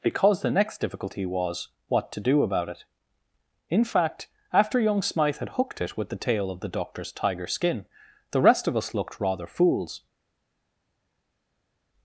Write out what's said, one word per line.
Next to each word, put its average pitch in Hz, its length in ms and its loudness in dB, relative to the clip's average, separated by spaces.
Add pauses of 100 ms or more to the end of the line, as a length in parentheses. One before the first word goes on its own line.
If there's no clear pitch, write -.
Because - 400 2
the 123 100 0
next 185 280 0
difficulty 98 460 -4
was 90 440 -4 (180)
what 117 240 -2
to - 80 -8
do 135 220 4
about 92 280 0
it. - 160 -12 (840)
In 208 140 2
fact, 170 440 0 (240)
after 214 280 4
young 214 220 2
Smythe 147 360 0
had 113 120 -6
hooked - 300 -2
it 87 160 -4
with 107 140 -4
the 110 60 -6
tail 101 340 0
of 92 100 -6
the 98 100 -6
Doctor's 90 420 -6
tiger 92 360 -2
skin, 143 380 -2 (460)
the 131 100 2
rest 220 240 4
of 131 100 0
us - 180 -2
looked - 260 -4
rather 95 260 -2
fools. 127 560 0 (2000)